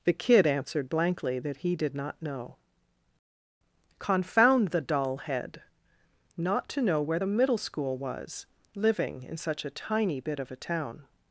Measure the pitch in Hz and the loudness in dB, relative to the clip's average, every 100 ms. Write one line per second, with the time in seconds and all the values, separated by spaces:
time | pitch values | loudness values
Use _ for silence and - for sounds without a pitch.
0 | - 165 - 233 156 139 131 156 131 160 | 2 0 6 8 8 2 0 -4 -2 0
1 | 170 180 139 127 147 139 175 170 151 135 | 2 0 -2 -2 -4 -4 -2 0 -2 -2
2 | 143 - 156 135 127 - _ _ _ _ | -6 -6 -8 -6 -10 -14 _ _ _ _
3 | _ _ _ _ _ _ _ _ _ _ | _ _ _ _ _ _ _ _ _ _
4 | - 185 180 - 247 262 190 170 131 147 | -2 0 2 4 6 6 2 0 0 0
5 | 135 135 - 131 - - - _ _ _ | 0 -4 -4 -4 -4 -14 -20 _ _ _
6 | _ _ _ - 170 220 - - 226 151 | _ _ _ -6 -2 -2 -2 0 2 2
7 | 147 160 196 208 262 233 - - 135 131 | 0 0 0 2 2 2 -2 -4 -2 -2
8 | 135 - - - - _ _ 196 214 214 | -4 -6 -8 -12 -14 _ _ 0 0 2
9 | 143 98 135 160 - 151 143 - - 214 | -2 -4 -10 -6 -4 -4 -6 -10 -2 0
10 | 208 139 151 143 131 127 - 170 131 120 | 0 0 -4 -6 -6 -10 -4 -4 -4 -10
11 | 135 _ _ | -18 _ _